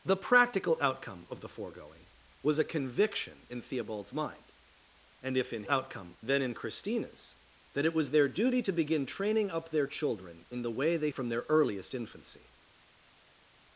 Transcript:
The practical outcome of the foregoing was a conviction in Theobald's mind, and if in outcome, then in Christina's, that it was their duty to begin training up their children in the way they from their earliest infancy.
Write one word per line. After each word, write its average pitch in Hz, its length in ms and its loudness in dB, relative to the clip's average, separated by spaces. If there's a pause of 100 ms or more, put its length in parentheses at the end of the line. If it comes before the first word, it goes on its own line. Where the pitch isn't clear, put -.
The 190 140 4
practical 240 640 4
outcome 127 480 -2
of 123 120 -8
the - 80 -10
foregoing 82 580 -10 (340)
was 147 160 4
a 156 60 4
conviction 139 880 -2
in 123 100 -6
Theobald's 110 540 -6
mind, 139 400 -6 (680)
and 131 160 0
if 127 160 0
in 107 160 -4
outcome, 120 520 -2
then 135 180 2
in 123 140 -2
Christina's, - 840 -4 (380)
that 143 100 0
it 160 80 4
was 156 180 2
their 143 200 6
duty 233 320 2
to 214 120 0
begin 156 360 2
training 214 420 0
up 165 200 -4
their 147 180 2
children 92 640 -4
in 123 100 -4
the 117 80 -2
way 143 260 2
they 151 160 0
from 123 180 -4
their 117 200 0
earliest 123 440 4
infancy. - 560 -8 (1300)